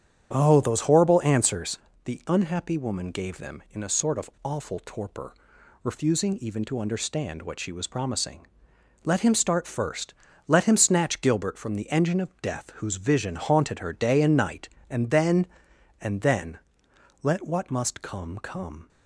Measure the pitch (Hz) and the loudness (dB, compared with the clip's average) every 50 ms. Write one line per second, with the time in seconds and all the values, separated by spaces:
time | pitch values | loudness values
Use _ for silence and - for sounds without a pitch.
0 | _ _ _ _ _ _ - 131 147 151 156 143 131 120 113 110 - - 147 160 | _ _ _ _ _ _ 0 2 6 8 6 6 6 2 -2 0 4 6 6 8
1 | 175 160 175 175 143 147 143 123 - - 107 87 82 - - - _ _ _ _ | 8 8 6 4 6 4 4 4 2 2 -2 -2 -6 -8 -10 -10 _ _ _ _
2 | _ - 123 - _ - 170 196 196 156 180 175 - - 165 156 131 117 101 92 | _ -8 -8 -8 _ -2 0 0 0 -2 -4 -6 -4 -4 -6 -4 -4 -4 -4 -4
3 | 90 90 87 98 92 92 87 - 73 69 71 - - _ - 104 104 98 - - | -6 -6 -6 -6 -6 -6 -8 -10 -12 -14 -14 -14 -18 _ -10 -10 -6 -4 -4 -2
4 | - 156 147 - - - _ _ - 139 147 151 - - 98 87 _ - - 117 | -2 -2 -2 -4 -6 -10 _ _ -8 -6 -6 -6 -6 -8 -8 -8 _ -10 -10 -8
5 | 101 98 _ - 131 - - _ _ _ _ - - - _ _ _ 123 - - | -10 -8 _ -12 -12 -12 -16 _ _ _ _ -20 -20 -20 _ _ _ -6 -6 -2
6 | 151 156 165 156 - 202 190 - 120 113 101 110 110 - 139 120 107 107 113 107 | 0 0 0 0 0 -2 -4 -4 -6 -6 -4 -4 -4 -4 -4 -4 -4 -4 -4 -4
7 | - - - 156 143 92 78 80 82 82 80 - - - 85 87 90 - - 123 | -6 -6 -4 -6 -6 -6 -8 -10 -10 -10 -10 -8 -10 -10 -8 -10 -10 -8 -6 -4
8 | 131 135 110 - - - - - - _ _ _ _ _ _ _ _ _ _ _ | -4 -2 -2 -4 -4 -6 -8 -18 -20 _ _ _ _ _ _ _ _ _ _ _
9 | _ - 170 190 - 233 220 - - - 170 175 - - - - 104 85 - - | _ -2 0 2 4 2 2 2 2 0 0 -2 -2 -4 -6 -4 -4 -4 -6 -10
10 | - - - _ - _ _ _ _ - 147 175 - - 220 208 - - 185 170 | -14 -14 -16 _ -20 _ _ _ _ 4 4 4 6 6 4 6 6 4 4 2
11 | 170 147 - - - 131 117 101 95 95 - - - 113 104 104 104 - 147 160 | 2 0 -4 0 2 2 2 2 0 -4 -6 -6 -8 -6 -4 -4 -4 0 2 2
12 | 170 170 175 185 185 - _ _ - 104 - - - - - - 110 107 98 95 | 2 2 2 0 -2 -4 _ _ -8 -6 -6 -8 -12 -16 -10 -8 -6 -6 -6 -4
13 | 95 135 147 135 - 95 82 82 - - 151 156 147 - 110 - - 85 80 - | 0 2 2 2 0 -2 -6 -6 0 2 4 4 4 0 -4 -8 -8 -8 -6 -2
14 | 117 113 131 143 151 151 156 139 107 - - - - - - - - _ 135 120 | 0 2 4 4 4 4 4 4 2 0 -4 -12 -18 -20 -20 -20 -14 _ -4 -4
15 | 117 117 156 156 160 170 175 180 180 - _ _ _ _ _ _ _ _ _ _ | -2 2 2 2 4 4 2 2 2 -2 _ _ _ _ _ _ _ _ _ _
16 | - 110 101 98 95 143 131 92 - 80 82 - _ _ _ _ _ _ _ _ | -6 -4 -4 0 2 2 2 2 -2 -8 -14 -16 _ _ _ _ _ _ _ _
17 | _ _ _ _ - 139 165 202 - 156 165 180 185 - 131 123 120 - - - | _ _ _ _ -2 -2 -2 -2 -2 -4 -4 -4 -2 -2 -4 -2 -2 -4 -6 -8
18 | - - - 98 87 82 85 - - - - 185 92 82 71 78 82 _ _ _ | -12 -10 -10 -8 -8 -8 -10 -10 -12 -10 -10 -10 -10 -10 -12 -14 -18 _ _ _
19 | _ | _